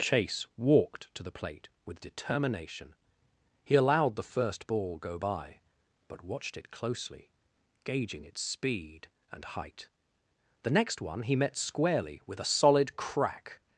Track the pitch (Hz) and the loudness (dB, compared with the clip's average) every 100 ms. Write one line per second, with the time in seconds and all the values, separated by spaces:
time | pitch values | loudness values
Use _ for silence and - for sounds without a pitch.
0 | - 131 92 - - - 123 147 90 - | 4 2 2 -6 -8 -2 6 6 6 -6
1 | - - 90 - 87 76 - _ - 85 | -14 -12 -12 -8 -8 -8 -20 _ -14 -12
2 | - - - 147 139 98 78 - 73 _ | -12 -10 -2 0 0 -2 -8 -14 -16 _
3 | _ _ _ _ _ _ - 139 131 156 | _ _ _ _ _ _ 4 6 8 6
4 | 143 104 - - 117 - - 110 95 80 | 4 0 -4 0 0 -2 -2 -2 0 -6
5 | 87 85 98 92 73 - _ _ _ _ | -6 -2 -2 -2 -6 -18 _ _ _ _
6 | _ - 87 131 - - - - 117 123 | _ -14 -8 -8 -8 -12 -14 -6 -4 -4
7 | - 71 - _ _ _ _ _ - 135 | -8 -14 -20 _ _ _ _ _ -4 -2
8 | 113 76 73 - - - 131 110 78 80 | -4 -8 -12 -10 -8 -4 -4 -4 -8 -18
9 | - _ _ - - - 76 - - _ | -20 _ _ -16 -10 -8 -10 -14 -20 _
10 | _ _ _ _ _ _ 117 165 226 - | _ _ _ _ _ _ 0 2 0 -4
11 | 90 90 113 135 139 - - - 165 151 | -6 -6 0 2 2 -2 -6 0 2 2
12 | 76 76 - 98 - - 147 143 139 - | -2 -10 -12 -8 -2 6 8 8 4 -2
13 | - - 117 - - - _ | -4 0 0 -2 -16 -20 _